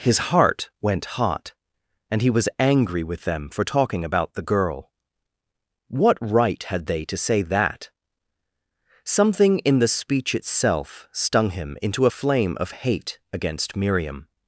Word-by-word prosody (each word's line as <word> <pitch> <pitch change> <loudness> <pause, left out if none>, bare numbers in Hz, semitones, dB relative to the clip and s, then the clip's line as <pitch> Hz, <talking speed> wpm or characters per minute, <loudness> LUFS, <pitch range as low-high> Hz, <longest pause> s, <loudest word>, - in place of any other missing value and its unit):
His 120 -5 +2
heart - - +4
went 100 -4 -1
hot, - - -3 0.6
and 110 +2 -1
he 125 - +5
was 115 -1 +2
angry 130 -11 +2
with 85 +1 -8
them 80 -5 -4
for 105 - -1
talking 120 -9 0
about 80 - -1
the - - -6
girl. 95 -4 -1 1.0
What - - +4
right 115 +1 +1
had 90 -5 -5
they 80 -1 -3
to 95 - -6
say 100 +2 +1
that? 85 - -1 1.1
Something 200 -2 +4
in 140 -1 +3
the 120 -2 +4
speech 135 +3 0
itself - - -1
stung 110 -2 +1
him 80 -7 -9
into 110 +5 +2
a 120 - +4
flame 125 -11 0
of - - -7
hate - - -3
against 75 - -4
Miriam. 85 -7 -2
105 Hz, 150 wpm, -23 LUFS, 85-125 Hz, 1.1 s, he